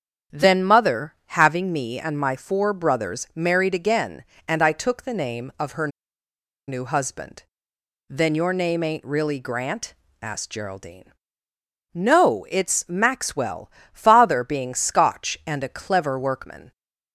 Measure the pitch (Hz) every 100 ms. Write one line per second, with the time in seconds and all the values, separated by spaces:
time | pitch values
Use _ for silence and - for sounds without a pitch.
0 | _ _ _ 147 185 185 190 220 208 113
1 | 147 _ _ - 156 165 190 160 117 123
2 | 160 147 139 131 - 196 202 190 165 127
3 | 98 101 - - 170 180 190 180 185 226
4 | 117 73 - _ - 160 160 156 247 247
5 | - 220 131 117 131 - 147 - 151 -
6 | _ _ _ _ _ _ - 127 123 151
7 | 131 - 71 - _ _ _ _ _ _
8 | _ 139 160 156 175 185 175 170 160 156
9 | 123 147 151 139 127 120 131 226 - _
10 | _ _ 110 104 - 110 104 95 92 90
11 | - _ _ _ _ _ _ _ _ 170
12 | 202 330 254 107 - 190 185 - - 180
13 | 233 262 - - 113 82 - _ _ -
14 | 220 226 226 131 123 143 127 123 - 190
15 | 151 - - - - 147 135 - - 185
16 | 147 131 135 131 - - - _ _ _
17 | _